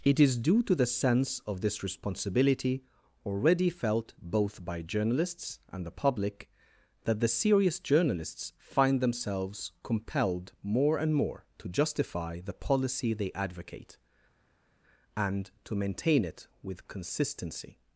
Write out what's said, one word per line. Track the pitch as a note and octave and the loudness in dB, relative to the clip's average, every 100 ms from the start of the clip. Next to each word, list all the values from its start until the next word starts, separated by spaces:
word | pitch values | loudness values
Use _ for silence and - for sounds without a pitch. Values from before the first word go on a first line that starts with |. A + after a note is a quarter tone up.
It | C#3+ C#3 | 4 6
is | C#3 B2 | 4 4
due | B2 A3 | 4 4
to | A#3 | 4
the | D#3 B2 | 2 2
sense | - C3 A#2+ C3+ - | 2 2 2 2 -4
of | - F#2+ | -6 -2
this | G#2 - | -2 -2
responsibility | F#2+ - G#2 F#2+ G2+ G#2 C#3 C3 C3 C3 _ _ _ _ | -6 -4 -6 -4 0 4 4 2 0 -2 _ _ _ _
already | G#2 G2 C3+ F3 F#3 | -4 2 2 4 0
felt | - A2+ A2+ A2+ - | 0 0 0 -2 -14
both | E2+ G#2+ G#2 - | -2 0 0 -2
by | F2+ E2+ | -8 -6
journalists | E2 G#2 A2 C3 F3+ - - - _ | -4 -2 0 0 -2 -6 -12 -14 _
and | F#2+ | -8
the | E2+ | -8
public, | - C#3 A#2+ G2+ - - _ _ _ _ _ | 0 0 0 -4 -6 -20 _ _ _ _ _
that | - A2 | -2 0
the | A#2 | 0
serious | - G#3 G3+ F#3+ - | 2 4 4 4 0
journalists | - D3 E3+ F2 E2 - - _ | 2 4 4 0 -4 -10 -14 _
find | - - C3+ C3+ | -4 2 2 4
themselves | B2 A#2 - G2 F#2+ G#2 - _ | 2 0 -4 -2 -4 -8 -14 _
compelled | - A2 - D3+ G#2+ F2+ F2+ _ | -2 -2 -2 0 0 0 -6 _
more | G2+ A#2 C#3+ D#3 | -2 2 2 2
and | D#3 | 2
more | D3+ F#2 - _ - | 2 0 -4 _ -12
to | F#2 | -4
justify | F#2 D#3 - - F2+ E2 E2+ | 0 0 0 -2 -2 -4 -6
the | F#2 | -8
policy | - - C3+ C3 - A#2 | -8 -2 0 0 -2 -2
they | A2 F#2+ | -2 -4
advocate, | - G2 F2+ - - - - _ _ _ _ _ _ _ _ _ _ _ | -4 -6 -6 -12 -14 -16 -20 _ _ _ _ _ _ _ _ _ _ _
and | - G2 G2 G2 _ | -4 -2 -2 -6 _
to | - | -6
maintain | G2+ G2 F#2+ E3 D3 | -4 -2 -2 2 2
it | F2 - - _ | 2 -8 -20 _
with | F#2+ F#2 - | -10 -10 -10
consistency. | G2+ F2+ - - - E2+ - - - _ | -12 -8 -4 -4 -4 -10 -10 -16 -20 _